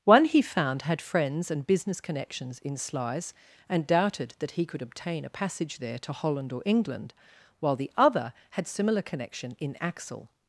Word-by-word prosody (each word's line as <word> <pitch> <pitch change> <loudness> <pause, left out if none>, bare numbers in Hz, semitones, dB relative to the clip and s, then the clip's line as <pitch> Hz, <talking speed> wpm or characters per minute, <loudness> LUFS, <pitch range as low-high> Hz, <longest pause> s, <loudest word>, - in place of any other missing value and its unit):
One 225 +9 +11
he 310 -1 +7
found 135 - 0
had 160 +2 0
friends 165 +1 0
and 145 -4 -3
business 190 -1 +2
connections 135 -5 -6
in 140 0 -6
Sluys, 130 +4 -4 0.4
and 170 -4 +1
doubted 170 -4 +3
that 150 - -4
he 170 - 0
could 150 - -9
obtain 150 +7 -6
a - - -9
passage 170 -5 -4
there 120 -1 -6
to 145 - -8
Holland 140 -3 -2
or 125 - -6
England, 220 +2 +1 0.5
while 145 -3 +2
the 135 +1 -5
other 285 +5 +5 0.2
had - - -3
similar 210 -1 +1
connection 125 -5 -8
in 145 -3 -5
Axel. 170 -1 -6
160 Hz, 175 wpm, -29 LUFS, 135-185 Hz, 0.5 s, One